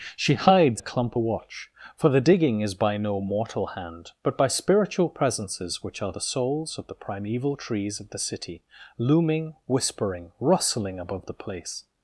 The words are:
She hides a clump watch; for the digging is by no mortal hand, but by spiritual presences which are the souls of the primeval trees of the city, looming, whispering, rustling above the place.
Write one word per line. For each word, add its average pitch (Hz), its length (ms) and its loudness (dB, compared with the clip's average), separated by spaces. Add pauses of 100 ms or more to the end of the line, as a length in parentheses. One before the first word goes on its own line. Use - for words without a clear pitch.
(140)
She - 180 2
hides 160 480 6
a - 40 -10
clump 120 380 -2
watch; - 520 -4 (260)
for 160 120 4
the 135 120 6
digging 135 420 4
is 101 120 -2
by 104 220 0
no 104 240 -2
mortal 101 460 -2 (120)
hand, 85 320 -12 (140)
but 139 120 0
by 135 120 4
spiritual 185 600 2
presences 107 760 -4
which - 180 -8
are 98 80 -4
the 87 80 -10
souls 139 600 -4
of - 100 -12
the - 100 -14
primeval 113 560 -4
trees 104 460 -4
of 101 100 -14
the - 80 -10
city, - 460 -8 (340)
looming, 156 560 2 (120)
whispering, 98 760 -2
rustling 113 580 0
above 90 280 -8
the - 80 -10
place. - 500 -10 (200)